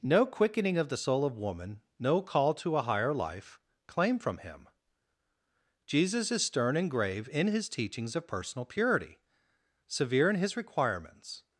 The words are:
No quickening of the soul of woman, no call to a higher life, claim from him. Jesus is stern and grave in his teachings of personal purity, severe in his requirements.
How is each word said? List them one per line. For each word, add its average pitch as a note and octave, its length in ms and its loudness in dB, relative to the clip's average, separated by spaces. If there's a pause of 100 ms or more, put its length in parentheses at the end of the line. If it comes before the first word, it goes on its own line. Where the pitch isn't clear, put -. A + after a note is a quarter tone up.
No E3 220 6
quickening G#3+ 540 0
of D3+ 100 0
the C3 80 -2
soul C3+ 300 2
of B2+ 120 -2
woman, G2+ 440 -6 (180)
no D3 220 2
call D3+ 320 2
to D#3 240 -2
a C#3 60 0
higher A#2 300 0
life, F#2 460 -6 (260)
claim A3 320 0
from G2+ 200 -4
him. D#2 320 -16 (1160)
Jesus F#3+ 440 2
is A#3 100 0
stern B2+ 360 0
and F3+ 120 0
grave A2 420 0
in D#3 160 2
his G#3+ 200 -2
teachings A2+ 460 -6
of - 140 -4
personal G2+ 360 -6
purity, G3+ 540 0 (680)
severe C3+ 420 2
in G#3 80 2
his F#3+ 220 0
requirements. - 880 -4 (140)